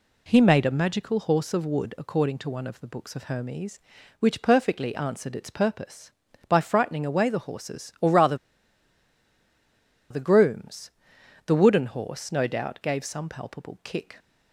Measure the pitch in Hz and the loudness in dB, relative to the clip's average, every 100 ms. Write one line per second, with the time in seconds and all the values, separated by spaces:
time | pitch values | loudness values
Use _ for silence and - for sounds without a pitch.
0 | _ _ - 240 226 147 131 135 180 208 | _ _ 4 6 8 6 4 0 -2 -2
1 | - 220 - 156 156 185 156 147 - - | -4 -6 0 0 0 -4 -2 -4 -4 -10
2 | 156 160 143 135 151 127 127 - 127 127 | -4 -2 -2 -2 -8 -8 -10 -12 -14 -14
3 | - 131 - 127 123 151 196 - _ - | -12 -14 -8 -8 -6 -8 -10 -12 _ -20
4 | - _ 226 - - 254 - - 127 113 | -20 _ -2 0 2 2 2 -4 -6 -4
5 | 139 120 131 120 - - 208 - - - | -6 -6 -10 -10 -12 -2 -2 -2 -16 -16
6 | - _ _ _ _ 165 - 208 240 156 | -20 _ _ _ _ 2 4 0 0 -4
7 | 147 156 240 214 - 110 - - - _ | -4 0 0 -2 -8 -12 -12 -14 -16 _
8 | 165 175 151 139 _ _ _ _ _ _ | 4 6 6 2 _ _ _ _ _ _
9 | _ _ _ _ _ _ _ _ _ _ | _ _ _ _ _ _ _ _ _ _
10 | _ 135 135 202 170 - - - - _ | _ -8 4 6 6 2 -14 -18 -20 _
11 | _ _ _ _ - 156 208 202 123 123 | _ _ _ _ 0 6 6 6 -2 -8
12 | 107 - - 151 123 117 131 - 151 139 | -10 -10 -6 -2 -2 -4 -6 -8 -6 -6
13 | - 151 160 - - - - 170 - 180 | -6 -10 -10 -12 -14 -14 -16 -18 -10 -10
14 | - - _ _ _ | -10 -20 _ _ _